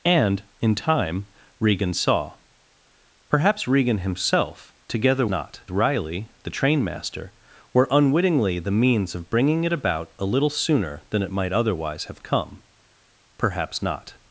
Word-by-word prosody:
And, 105 - +3 0.2
in 110 -2 +2
time, 100 - 0 0.3
Regan 100 -4 +2
saw. - - +1 1.0
Perhaps 200 +7 +2
Regan 125 -4 +3
himself, 95 0 -1
together 130 +3 +2
not 95 -4 -5
Riley, 90 +9 -1
the - - -7
trainmaster, 135 - -1 0.4
were 125 +1 +5
unwittingly 145 - +4
the 90 +3 -5
means 110 -4 +2
of 85 -1 -9
bringing 150 +8 +3
it 170 - 0
about 80 - -2
a 95 - -3
little 135 +9 +2
sooner 105 - 0
than 105 -2 +1
it 95 - -5
might 95 -1 -2
otherwise 85 -9 -1
have - - -14
come - - -3 0.7
perhaps - - -2
not. - - -5
110 Hz, 135 wpm, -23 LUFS, 95-140 Hz, 1.0 s, were